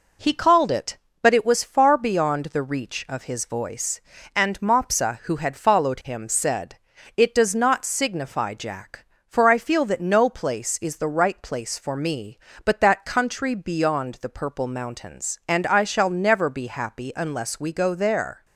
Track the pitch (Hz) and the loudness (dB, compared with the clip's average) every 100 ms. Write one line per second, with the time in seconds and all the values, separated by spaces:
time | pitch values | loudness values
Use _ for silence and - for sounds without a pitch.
0 | _ _ 294 294 320 339 262 117 - - | _ _ -4 2 4 6 4 0 -4 -14
1 | _ _ 233 226 220 240 - - 269 285 | _ _ 4 4 4 0 0 4 4 4
2 | 233 185 151 147 143 151 135 143 113 - | 2 0 0 -2 -2 -4 -2 -6 -6 -10
3 | - 135 - 123 - 117 110 - - - | -8 -10 -8 -8 -6 -6 -6 -6 -8 -8
4 | _ - - - 196 294 202 240 254 - | _ -20 -6 0 0 0 2 2 2 -2
5 | 113 123 - 156 147 135 226 202 139 131 | -2 -4 -6 -2 -4 0 2 4 2 -4
6 | - 120 110 - 156 117 87 - _ _ | -8 -10 -4 -2 0 -2 -6 -16 _ _
7 | - - 233 240 220 220 247 254 - - | -8 2 2 4 2 2 2 0 -2 -4
8 | 269 175 135 - 107 107 113 95 - - | -2 -4 -4 -4 -4 -6 -10 -10 -14 -20
9 | _ _ _ - 226 233 - 320 240 185 | _ _ _ 4 4 4 2 0 0 -2
10 | 180 208 247 - 151 113 120 - 160 143 | 2 4 4 0 -4 -4 -6 -6 -6 -4
11 | 156 156 185 - - 127 113 - - 139 | -4 2 0 0 -8 -8 -8 -8 -6 -4
12 | 160 143 104 - - - - 208 202 196 | -4 -6 -10 -18 -20 -4 -2 4 4 4
13 | - 247 247 - 262 226 180 165 156 147 | 0 -2 -2 -4 -4 -4 -4 0 0 0
14 | 127 117 127 - 143 - 127 123 123 120 | -4 -8 -12 -8 -8 -4 -6 -4 -8 -10
15 | 95 73 - - - 170 180 202 208 - | -16 -10 -10 -8 -2 -2 2 0 2 0
16 | 190 180 202 220 156 135 120 - 117 - | 0 2 2 2 0 -2 -10 -8 -8 -8
17 | 127 - 160 139 117 - 151 160 185 180 | -10 -6 -6 -4 -8 -6 -6 -2 -2 0
18 | 208 208 73 - _ | 0 0 -4 -10 _